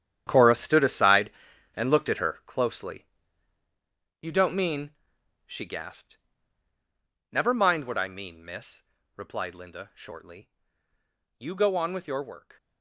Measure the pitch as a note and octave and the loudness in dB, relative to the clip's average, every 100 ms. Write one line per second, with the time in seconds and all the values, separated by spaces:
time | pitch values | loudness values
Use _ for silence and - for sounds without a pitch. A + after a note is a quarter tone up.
0 | _ _ - C3+ A#2+ A#2 - D#3 C3+ - | _ _ 2 8 8 6 2 2 2 4
1 | G2 G2+ G#2 _ - _ _ - B2 D3 | 6 6 4 _ -20 _ _ -6 2 2
2 | D3+ A2 E2+ - - - B2 - F#2 F2+ | 2 -2 -2 -4 -10 -2 -2 -4 -12 -14
3 | _ _ _ _ _ _ _ _ _ _ | _ _ _ _ _ _ _ _ _ _
4 | _ _ D#3+ F3+ F#3 F3+ F3 D3 D3 _ | _ _ -4 0 0 0 -4 -4 -8 _
5 | _ _ _ _ _ - F#2 E2+ E2 - | _ _ _ _ _ -12 -8 -8 -8 -12
6 | _ _ _ _ _ _ _ _ _ _ | _ _ _ _ _ _ _ _ _ _
7 | _ _ _ - A#3 B3 F#3+ E3+ B2 G#2 | _ _ _ -2 0 2 2 2 -4 -4
8 | F#2+ F#2+ F#2+ E2 E2 F#2 - - _ _ | -4 -8 -14 -14 -12 -12 -12 -18 _ _
9 | _ - G2 A2 F#2 F2 F2+ E2+ G2+ - | _ -16 -10 -8 -8 -10 -14 -14 -16 -16
10 | - E2 E2+ F2 _ _ _ _ _ _ | -16 -16 -16 -20 _ _ _ _ _ _
11 | _ _ _ _ C#3 F#3+ G#3 F#3 E3 F#3 | _ _ _ _ -12 0 2 2 -2 -4
12 | D#3+ C3+ C3 E2 _ - _ _ | -6 -6 -6 -14 _ -20 _ _